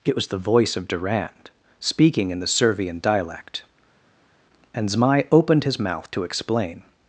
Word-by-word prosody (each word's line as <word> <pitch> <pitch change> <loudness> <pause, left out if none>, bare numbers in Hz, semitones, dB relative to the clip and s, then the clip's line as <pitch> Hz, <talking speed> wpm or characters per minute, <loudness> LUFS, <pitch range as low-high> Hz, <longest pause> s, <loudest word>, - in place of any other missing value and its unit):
It - - 0
was - - -2
the 100 - -5
voice 105 +3 +2
of 90 -1 -7
Durand 95 +1 -5 0.3
speaking 145 - +2
in 90 0 -6
the 90 - -4
Servian 100 -7 +1
dialect; 95 -4 -3 1.1
and 105 -2 -4
Zmai 125 +7 +2
opened 160 -2 +5
his 135 -3 -2
mouth 85 -6 -5
to - - -4
explain. 110 -7 -4
105 Hz, 155 wpm, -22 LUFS, 90-125 Hz, 1.1 s, opened